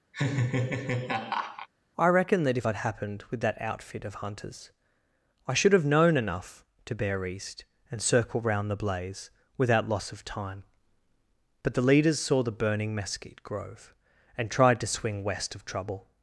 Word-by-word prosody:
I 170 - +5
reckon 185 0 +4
that 125 -2 +2
if 120 -2 -1
I'd 110 -2 0
happened 105 -2 -5
with 125 - -6
that 110 -2 0
outfit 110 -2 -7
of 105 -1 -9
hunters, 100 0 -11 0.7
I 130 - -3
should 200 +10 +6
have 180 -7 +7
known 155 +1 +6
enough 90 -6 -5 0.2
to - - -6
bear 100 -2 -2
east 95 +2 -9 0.3
and 115 -4 -7
circle 120 +2 +3
round 105 -2 -1
the - - -1
blaze 95 -2 -6 0.3
without 115 -4 +3
loss 105 -3 -3
of 105 0 -15
time; 100 -2 -9 1.0
but - - -2
the 125 - +2
leaders 150 +2 +6
saw 135 -2 +2
the 120 - -3
burning 105 0 -2
mesquite 100 -3 -7
grove, - - -10 0.4
and 120 -4 -3
tried 125 -3 +6
to 115 - -4
swing 105 -3 -3
west 100 -2 -3
of 105 +1 -17
trouble. 95 0 -7
110 Hz, 160 wpm, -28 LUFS, 100-125 Hz, 1.0 s, have